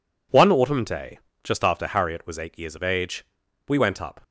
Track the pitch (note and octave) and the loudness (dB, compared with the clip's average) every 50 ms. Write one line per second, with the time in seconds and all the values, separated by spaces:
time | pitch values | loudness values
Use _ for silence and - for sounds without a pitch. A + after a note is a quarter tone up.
0 | _ _ _ _ _ _ - C3 E3+ G3+ F#3 C3+ B2 C3+ D3 C3 A2 - F2+ D2 | _ _ _ _ _ _ 6 6 8 8 6 4 2 2 0 -4 -4 -4 -6 -8
1 | C2+ B1 - - _ _ _ _ _ - A2 - - F#2 E2+ - F2 D#2+ - G2+ | -8 -12 -16 -20 _ _ _ _ _ -6 -4 0 0 0 0 0 -4 -2 -2 -2
2 | F2+ E2 E2 E2 - - D#2+ D#2 D#2+ E2 _ - E2 D#2+ D2+ D#2 F2+ F#2 F#2 F#2 | -2 -2 -4 -10 -10 -12 -10 -10 -12 -12 _ -12 -12 -12 -10 -6 -4 -2 -2 -2
3 | F2+ F2+ - - _ _ _ _ _ _ _ _ _ - C#3+ C#3+ A#2+ G2+ F#2+ - | -4 -6 -8 -14 _ _ _ _ _ _ _ _ _ -2 0 2 2 0 0 -4
4 | E2+ D2+ - - - _ | -10 -12 -12 -18 -20 _